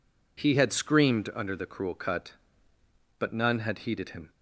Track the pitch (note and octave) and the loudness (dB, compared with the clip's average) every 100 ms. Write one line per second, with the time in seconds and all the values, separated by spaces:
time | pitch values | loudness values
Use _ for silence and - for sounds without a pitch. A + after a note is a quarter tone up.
0 | _ _ _ - D3 C3+ B2 - - D3+ | _ _ _ -2 2 4 2 0 2 6
1 | C#3+ A2+ G2+ - G2 F#2 F2+ - F#2+ E2 | 6 4 0 -6 -6 -6 -6 -4 -4 -4
2 | - F2 - - _ _ _ _ _ _ | -4 -4 -6 -20 _ _ _ _ _ _
3 | _ _ A2+ A2+ A#2 A#2+ A2 G2+ - G#2 | _ _ -6 0 0 0 -2 -4 -4 -6
4 | F2+ D#2+ D#2 _ | -6 -10 -16 _